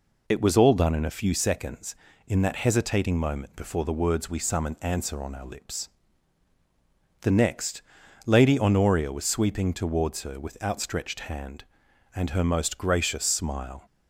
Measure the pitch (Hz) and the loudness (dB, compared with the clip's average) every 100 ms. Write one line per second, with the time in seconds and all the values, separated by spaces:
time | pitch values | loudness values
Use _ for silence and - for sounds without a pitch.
0 | _ _ _ 107 104 98 127 98 82 80 | _ _ _ 0 4 6 6 6 2 2
1 | 78 - 98 85 107 87 67 64 - - | -2 -2 -2 0 0 -2 -6 -12 -14 -18
2 | _ _ _ 95 95 - 123 117 - 104 | _ _ _ 0 0 0 2 2 0 0
3 | 95 87 78 71 69 - - 87 82 80 | 0 0 0 -4 -8 -14 -6 -4 -2 0
4 | 85 82 - 82 - 85 78 78 87 87 | 0 0 -2 -6 -4 -2 -4 -4 -2 -2
5 | - 71 69 67 65 69 - - - _ | -4 -8 -8 -10 -12 -16 -12 -12 -12 _
6 | _ _ _ _ _ _ _ _ _ _ | _ _ _ _ _ _ _ _ _ _
7 | _ _ 107 98 117 - - - _ - | _ _ 2 4 4 0 -10 -10 _ -20
8 | - - - 110 131 139 104 98 101 90 | -20 -12 4 6 6 6 4 4 4 2
9 | 71 69 - - 107 101 92 85 87 80 | 0 -4 -4 0 0 0 -2 -2 -2 0
10 | 80 - 71 67 76 - 101 - - 85 | -2 -4 -10 -10 -12 -8 -6 -6 -6 -6
11 | - - - 76 67 71 - _ _ _ | -6 -12 -10 -10 -10 -14 -20 _ _ _
12 | _ - 90 92 85 85 78 - 92 90 | _ -6 -4 0 2 0 -2 -4 0 0
13 | - 78 - - 80 67 64 65 _ _ | 0 -4 -4 -4 -4 -6 -10 -16 _ _